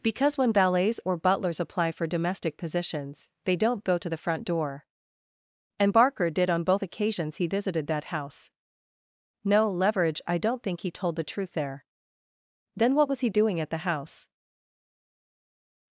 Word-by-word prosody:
"Because 270 +7 +2
when 260 -4 +3
valets 190 +1 +3
or 185 0 +1
butlers 180 0 +1
apply 170 -1 -1
for 165 +1 -4
domestic 170 -1 -2
positions 155 -4 -4 0.2
they 185 - +3
don't 220 +3 +1
go 180 -2 +2
to 175 0 -6
the 165 - -3
front 165 0 -3
door, 150 -5 -3 0.9
and 200 0 +3
Barker 230 -7 +5
did 180 +3 +1
on 170 -1 +2
both 190 +4 +2
occasions 195 -5 -2
he 175 - 0
visited 185 -5 -2
that 155 -1 -2
house. 145 -5 -6 0.9
No, 210 +2 +4
Leverage 185 -4 +1
I 175 0 0
don't 235 +7 -1
think 175 -4 -4
he 185 - -4
told 175 -3 -3
the 160 - -3
truth 195 -3 -5
there." 140 -3 -4 0.9
"Then 240 +4 +4
what 300 -2 +5
was 275 -2 -1
he 245 -3 +2
doing 210 -4 +2
at 155 0 -4
the 165 +1 -4
house?" 160 -5 -4
180 Hz, 165 wpm, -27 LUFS, 165-205 Hz, 0.9 s, Barker